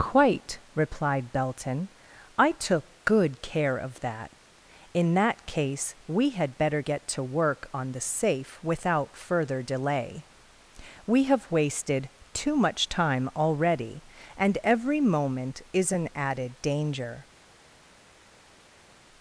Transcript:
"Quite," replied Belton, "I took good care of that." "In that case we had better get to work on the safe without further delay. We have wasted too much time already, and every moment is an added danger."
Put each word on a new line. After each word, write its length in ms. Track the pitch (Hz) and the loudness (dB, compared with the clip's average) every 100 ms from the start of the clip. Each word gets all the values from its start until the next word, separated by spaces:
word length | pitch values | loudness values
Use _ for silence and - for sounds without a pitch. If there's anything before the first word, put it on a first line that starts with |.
"Quite," 580 | - 269 277 - - - - | 4 6 6 4 -4 -14 -6
replied 580 | 156 156 - 147 139 120 | -2 -2 0 0 0 -2
Belton, 580 | 135 131 - 139 131 190 - - - - | -2 -2 -4 -4 -4 -6 -12 -20 -20 -8
"I 180 | - 285 | 4 4
took 320 | 330 - 165 - - | 2 0 0 0 -8
good 380 | - 214 165 127 | 2 4 4 0
care 340 | - 160 147 127 | -6 0 0 0
of 220 | 127 123 | -6 -8
that." 320 | 123 110 - - - - - - - | -8 -8 -12 -16 -20 -20 -20 -20 -4
"In 180 | 175 170 | 0 2
that 320 | 180 220 - | 4 2 0
case 480 | - - 139 139 - - - | -6 -2 -2 -2 -8 -8 -4
we 240 | 170 285 | 0 0
had 260 | 214 147 123 | 0 -4 0
better 240 | 151 147 | 0 0
get 300 | 143 147 - | -2 -4 -4
to 140 | - | -6
work 460 | 131 147 160 135 - | -4 0 0 0 -6
on 220 | 135 131 | -6 -6
the 80 | 127 | -6
safe 600 | - - 220 135 135 - | -6 0 0 0 -6 -8
without 540 | 160 165 185 160 135 - | -4 -2 0 0 -2 -10
further 460 | - 175 143 131 | -2 0 0 -4
delay. 680 | 123 131 139 143 - - - - - - - - - - - | -2 -2 0 -2 -4 -10 -16 -20 -20 -20 -20 -20 -20 -12 2
We 180 | 247 269 | 2 4
have 180 | 269 - | 2 2
wasted 600 | 165 147 - - 135 135 - - | 2 2 -2 -2 -2 -2 -14 -14
too 240 | - - 302 | -4 0 2
much 320 | 180 - - | 2 2 -2
time 400 | - 160 131 131 | 0 2 2 -2
already, 680 | 151 156 147 170 156 113 151 - - - - | 0 0 2 2 0 -4 -10 -18 -20 -20 0
and 220 | 196 190 | 0 2
every 360 | 208 233 247 302 | 2 2 2 2
moment 640 | 262 156 139 131 127 - - | 4 2 0 -2 -6 -8 -2
is 220 | 190 185 | 0 2
an 160 | 185 160 | 0 -2
added 460 | - 139 131 123 127 | -4 -4 -4 -6 -4
danger." 680 | 156 143 151 135 120 120 - - - - - - - - - - - - - - - - - - - - | -2 0 -2 -4 -8 -10 -18 -20 -20 -20 -20 -20 -20 -20 -20 -20 -20 -20 -20 -20 -20 -20 -20 -20 -20 -20